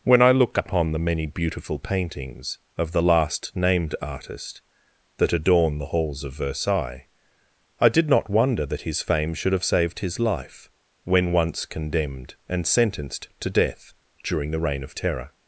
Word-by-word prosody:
When 125 Hz, -1 st, +7 dB
I 125 Hz, +1 st, +9 dB
look 130 Hz, -2 st, +3 dB
upon 85 Hz, -3 st, +1 dB
the 80 Hz, -, -1 dB
many 80 Hz, -1 st, -1 dB
beautiful 80 Hz, +2 st, -4 dB
paintings 85 Hz, -9 st, -5 dB, 0.2 s
of 80 Hz, -1 st, -2 dB
the 85 Hz, -1 st, +1 dB
last 85 Hz, -3 st, +2 dB
named 90 Hz, -3 st, +1 dB
artist, -, -, -9 dB, 0.6 s
that -, -, +2 dB
adorn 85 Hz, -2 st, +3 dB
the 70 Hz, -2 st, -6 dB
halls 75 Hz, -2 st, -2 dB
of 70 Hz, -2 st, -7 dB
Versailles, 65 Hz, -3 st, -2 dB, 0.8 s
I -, -, +8 dB
did 165 Hz, -2 st, +2 dB
not 135 Hz, -, +4 dB
wonder 110 Hz, -, +2 dB
that -, -, -5 dB
his -, -, -2 dB
fame 75 Hz, +1 st, 0 dB
should 95 Hz, +4 st, -1 dB
have 95 Hz, -1 st, +1 dB
saved 85 Hz, 0 st, +1 dB
his 90 Hz, -3 st, -4 dB
life, 105 Hz, -, -3 dB, 0.3 s
when 90 Hz, -1 st, +2 dB
once 85 Hz, -2 st, +1 dB
condemned 75 Hz, -4 st, -4 dB
and 90 Hz, -2 st, -2 dB
sentenced 100 Hz, -, +1 dB
to -, -, -2 dB
death -, -, 0 dB, 0.3 s
during 75 Hz, 0 st, -2 dB
the 80 Hz, -, -1 dB
reign 70 Hz, -4 st, -2 dB
of -, -, -17 dB
terror. -, -, -3 dB
85 Hz, 165 wpm, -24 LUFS, 75-90 Hz, 0.8 s, I